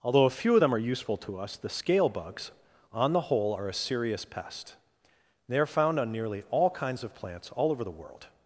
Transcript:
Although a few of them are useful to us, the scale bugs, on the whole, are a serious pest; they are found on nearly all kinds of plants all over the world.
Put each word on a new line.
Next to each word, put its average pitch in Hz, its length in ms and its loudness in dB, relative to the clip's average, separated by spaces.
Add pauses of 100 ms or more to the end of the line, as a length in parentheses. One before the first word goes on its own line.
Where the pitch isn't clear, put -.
Although 131 220 8
a 131 60 4
few 233 240 2
of 220 60 10
them 147 140 6
are 113 60 2
useful 117 380 -2
to 98 200 -8
us, 98 200 -8
the - 120 -8
scale 175 400 2
bugs, 87 420 -8 (400)
on 127 220 2
the 175 80 4
whole, 104 320 0
are 101 160 -4
a 92 60 -6
serious 117 520 -2
pest; - 500 -12 (760)
they 123 80 0
are 151 80 4
found 156 340 2
on 117 120 -2
nearly 110 400 -4
all 165 180 4
kinds 131 340 -4
of 113 120 -10
plants 87 360 -12
all 147 200 0
over 123 120 -2
the 95 80 -6
world. 80 360 -16 (180)